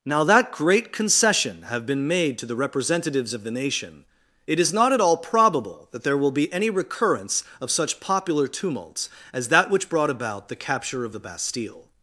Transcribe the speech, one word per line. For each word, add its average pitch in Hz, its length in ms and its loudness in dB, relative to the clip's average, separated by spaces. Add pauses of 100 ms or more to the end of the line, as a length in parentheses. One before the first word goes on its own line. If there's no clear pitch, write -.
Now 147 200 2
that 214 280 6
great 190 400 2
concession 196 720 0
have 117 220 -4
been 139 220 -2
made 160 320 0
to 117 80 -10
the 117 80 -4
representatives 135 800 -2
of 104 80 -12
the 113 80 -8
nation, 110 540 -6 (420)
it 160 120 0
is 165 140 2
not 233 180 4
at 262 80 2
all 170 160 4
probable 156 760 2
that 120 120 -10
there 143 140 2
will 139 140 2
be 147 200 0
any 208 200 0
recurrence 170 720 -2 (180)
of 127 80 -8
such - 300 -2
popular 180 480 0
tumults 117 600 -6 (220)
as 123 180 -6
that 175 200 4
which 196 200 0
brought 151 200 2
about 110 400 -6
the 120 60 -8
capture 127 500 -6
of 107 80 -10
the 107 80 -12
Bastille. 98 680 -10 (140)